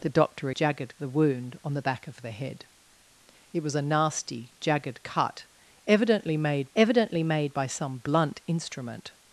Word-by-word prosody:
The 160 - -1
doctor 155 -3 +2
jagged 145 -4 -1
the 145 - -6
wound 130 -3 +1
on 150 -2 -4
the 140 - -3
back 130 +1 -2
of 145 - -15
the 115 - -9
head. 130 +5 -9 0.9
It 170 - -2
was 150 -1 -3
a 150 - +1
nasty 145 -5 0
jagged 150 -4 -1
cut, - - -2 0.4
evidently 210 -7 +4
made 145 -3 0
evidently 220 -7 +5
made 150 -3 0
by 135 -2 -1
some 130 +1 -5
blunt 150 +4 +1
instrument. 140 -8 -6
150 Hz, 160 wpm, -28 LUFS, 135-160 Hz, 0.9 s, evidently